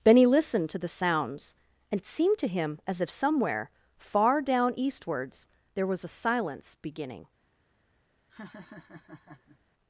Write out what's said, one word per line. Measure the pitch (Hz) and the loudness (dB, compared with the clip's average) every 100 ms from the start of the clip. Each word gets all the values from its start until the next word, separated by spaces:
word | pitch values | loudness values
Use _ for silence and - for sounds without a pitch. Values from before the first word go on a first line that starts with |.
Benny | 220 247 | 10 8
listened | 247 277 302 220 160 | 8 6 2 -2 -2
to | 180 | -4
the | 175 | -6
sounds, | - 180 160 123 143 - - _ _ _ | -2 0 0 -2 -6 -8 -8 _ _ _
and | 202 | -6
it | - | -4
seemed | - 349 415 | 0 2 2
to | 240 | 0
him | 180 156 151 - | -2 -4 -6 -6
as | 175 | -4
if | 175 | -2
somewhere, | - 277 311 180 107 110 _ _ _ | 0 0 2 0 -2 -8 _ _ _
far | - 202 220 294 | -2 2 4 2
down | 269 254 247 233 | 0 2 2 0
eastwards, | 269 - - 139 131 - - _ _ | -4 -4 -6 -6 -6 -10 -14 _ _
there | - 190 | -4 -4
was | 185 | -4
a | - | -6
silence | - 226 240 175 135 - - | -4 -2 -2 -4 -8 -12 -12
beginning. | 156 151 135 98 - _ _ _ _ _ _ _ _ _ _ - 208 208 175 202 - 165 _ 156 _ 147 _ 151 _ _ | -12 -10 -12 -12 -18 _ _ _ _ _ _ _ _ _ _ -20 -20 -20 -20 -20 -20 -20 _ -20 _ -20 _ _ _ _